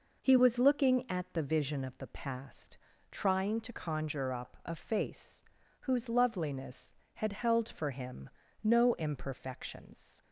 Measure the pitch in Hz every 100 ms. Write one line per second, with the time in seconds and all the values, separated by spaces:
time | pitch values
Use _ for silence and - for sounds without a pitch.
0 | _ _ - 262 247 233 262 294 262 254
1 | - 180 - 170 139 156 135 143 131 -
2 | 131 - 143 127 135 - - - _ _
3 | _ - 196 185 196 226 - - - 156
4 | 156 147 131 127 123 - - 165 - 214
5 | 151 - - - - _ _ _ - 247
6 | 233 233 247 196 151 135 131 - - -
7 | _ - 214 208 233 233 226 - 147 127
8 | 127 127 131 _ _ _ 208 233 240 -
9 | 151 143 - 131 131 127 - - - -
10 | - - _